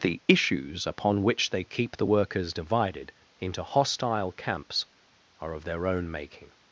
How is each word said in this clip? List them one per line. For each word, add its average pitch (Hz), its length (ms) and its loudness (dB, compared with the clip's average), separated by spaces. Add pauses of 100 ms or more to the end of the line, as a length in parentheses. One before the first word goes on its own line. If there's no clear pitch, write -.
The 87 260 0
"issues" 82 600 2
upon 101 340 2
which 110 300 2
they 95 120 -2
keep - 340 -4
the 110 80 2
workers 98 500 2
divided 85 600 -2 (280)
into 92 240 -4
hostile 113 680 0
camps - 540 -4 (540)
are 80 140 -6
of 78 100 -8
their 85 220 -2
own 90 240 0
making. 73 400 -10 (220)